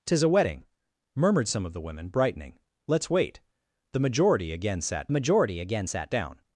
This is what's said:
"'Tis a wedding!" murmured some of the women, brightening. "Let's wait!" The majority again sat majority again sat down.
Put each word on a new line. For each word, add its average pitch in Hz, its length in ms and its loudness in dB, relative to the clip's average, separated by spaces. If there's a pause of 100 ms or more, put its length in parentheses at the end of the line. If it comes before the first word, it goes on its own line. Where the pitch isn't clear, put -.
"'Tis 160 160 2
a 160 60 4
wedding!" 143 360 2 (500)
murmured 156 320 4
some 101 160 -2
of 85 100 -6
the 85 80 -6
women, 80 280 -8
brightening. 85 480 -2 (300)
"Let's 160 240 0
wait!" 165 280 0 (520)
The 131 80 -2
majority 131 520 2
again 90 300 -2
sat 80 300 -6
majority 143 480 2
again 95 280 -4
sat 85 280 -6
down. 92 260 -4 (180)